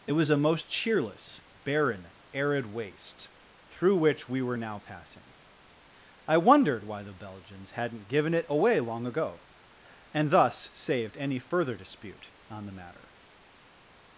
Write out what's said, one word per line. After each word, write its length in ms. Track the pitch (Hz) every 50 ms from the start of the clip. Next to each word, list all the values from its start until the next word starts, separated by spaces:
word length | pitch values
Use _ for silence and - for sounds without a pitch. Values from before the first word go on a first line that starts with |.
| -
It 60 | - 143
was 180 | 160 160 143
a 60 | 151
most 300 | 143 143 156 165 160 -
cheerless, 720 | - - - - 226 226 180 123 101 92 - - - - - - - - - -
barren, 440 | 135 143 151 151 131 107 92 87 - - - - - -
arid 320 | 135 143 147 143 139 123
waste 640 | 107 101 117 110 95 90 - - - - - - - - - - - - - - -
through 280 | - - 170 185 202
which 300 | 180 156 151 139 - -
we 140 | - 127 131
were 160 | 127 123 123
now 240 | 117 113 110 107 101
passing. 540 | - - 101 90 82 - - - - - - - - - - - - - - - - - - - - - - - -
I 120 | - 156 170
wondered 460 | 165 220 277 294 254 156 123 107 101
why 180 | 104 107 101
the 100 | 104 101
Belgians 600 | 98 90 107 98 95 95 90 - 101 95 95 -
hadn't 360 | - 117 120 120 117 113 101 101
given 240 | 131 147 151 160
it 140 | 165 170 165 -
away 320 | 147 147 180 240 226 160
long 260 | 123 113 113 117 120
ago, 340 | 123 - 156 156 101 85 - - - - - - - - - - - - - - - -
and 160 | 151 151 143
thus 400 | 151 180 143 120 - - - -
saved 440 | - - - - 147 123 110 104 -
any 220 | 147 139 143 135 123
further 380 | - - 170 180 165 131 113
dispute 560 | 92 95 - - - - 98 82 - - - - - - -
on 160 | 110 107 104
the 60 | 101
matter. 400 | 95 95 90 87 85 - - - - - - - - - - - - - - - - - - - - - - - -